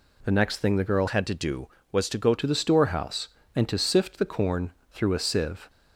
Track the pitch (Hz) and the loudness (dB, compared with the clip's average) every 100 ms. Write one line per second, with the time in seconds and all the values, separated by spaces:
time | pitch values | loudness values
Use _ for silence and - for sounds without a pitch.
0 | _ _ - 98 104 - 104 98 95 98 | _ _ 0 2 2 0 0 2 2 0
1 | 95 107 92 90 80 65 - _ _ 98 | 2 -2 -2 -4 -4 -6 -10 _ _ -2
2 | - 110 117 117 139 147 - 160 127 78 | -2 0 0 2 0 -2 2 4 4 0
3 | - - - _ _ - 113 98 - 185 | -6 -10 -12 _ _ -2 -2 -2 2 2
4 | - - 196 - 95 90 90 _ _ - | 0 -6 -4 0 0 0 -4 _ _ -2
5 | 104 90 - 101 78 92 - _ _ | 0 0 0 0 -2 -6 -16 _ _